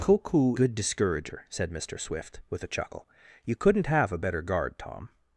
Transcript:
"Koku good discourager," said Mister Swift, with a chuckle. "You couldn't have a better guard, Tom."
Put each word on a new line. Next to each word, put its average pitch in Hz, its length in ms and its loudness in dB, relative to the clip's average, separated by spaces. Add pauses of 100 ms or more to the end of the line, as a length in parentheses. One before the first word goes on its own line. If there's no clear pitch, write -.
"Koku 147 540 4
good 123 220 2
discourager," 92 720 -2
said 85 240 -4
Mister - 240 -8
Swift, - 440 -10 (100)
with 87 120 -6
a 90 40 -8
chuckle. - 420 -8 (380)
"You 117 80 -2
couldn't 202 320 2
have 139 260 2
a 85 60 -4
better 87 240 -2
guard, 85 340 -2
Tom." - 320 -14 (280)